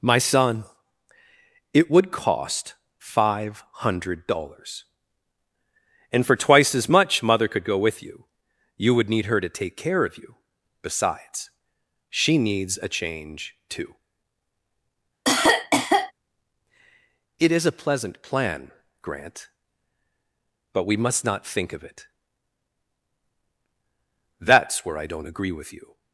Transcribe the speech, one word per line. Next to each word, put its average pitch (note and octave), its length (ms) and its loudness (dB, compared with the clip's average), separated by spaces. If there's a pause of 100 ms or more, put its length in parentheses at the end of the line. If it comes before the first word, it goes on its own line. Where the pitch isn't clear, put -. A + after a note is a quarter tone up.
"My A#2+ 160 4
son, B2 480 2 (1080)
it D#3+ 180 4
would F#3+ 200 6
cost - 640 -4 (240)
five G#2+ 640 0 (220)
hundred F2+ 400 -2
dollars." - 600 -8 (1300)
"And B2 140 2
for C3 100 4
twice C#3+ 380 6
as B2 160 -2
much, F3+ 320 4
mother, A2+ 260 2
could F#2+ 160 -4
go G2+ 140 -2
with G#2+ 240 0
you; - 240 -20 (520)
you A#2+ 180 2
would A2+ 140 2
need A2 180 0
her A2 120 0
to F2+ 100 -4
take - 280 -8
care F3 260 -2
of F2 140 -6
you. - 180 -20 (460)
Besides - 680 -6 (580)
she - 300 0
needs G2 420 -2
a F#2+ 80 -8
change, D#2 680 -10 (140)
too." - 240 -10 (3500)
"It E3 140 4
is E3 140 0
a - 160 -2
pleasant A#2+ 420 -4
plan, E2 480 -4 (300)
Grant; D2 460 -12 (1300)
but F#2 140 0
we G#2 80 2
must A#2+ 280 -2
not G2+ 240 -2
think F2+ 280 -6
of E2 100 -14
it." - 220 -20 (2250)
"That's G#2+ 460 4
where D#2 100 -6
I D2+ 80 -6
don't D#2 220 -10
agree F2+ 260 -6
with D2+ 180 -12
you. - 260 -20 (160)